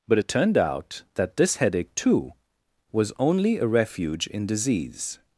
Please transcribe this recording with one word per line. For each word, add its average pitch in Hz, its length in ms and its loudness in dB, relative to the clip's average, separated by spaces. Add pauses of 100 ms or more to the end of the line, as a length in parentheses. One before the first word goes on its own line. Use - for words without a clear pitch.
But 110 120 4
it 104 120 0
turned 180 280 2
out 78 460 -2 (120)
that 92 220 -2
this 180 200 2
headache, 92 380 0
too, 110 380 0 (580)
was 110 280 0
only 190 400 2
a 120 80 0
refuge 95 600 0
in 104 200 -6
disease. 107 720 -4 (180)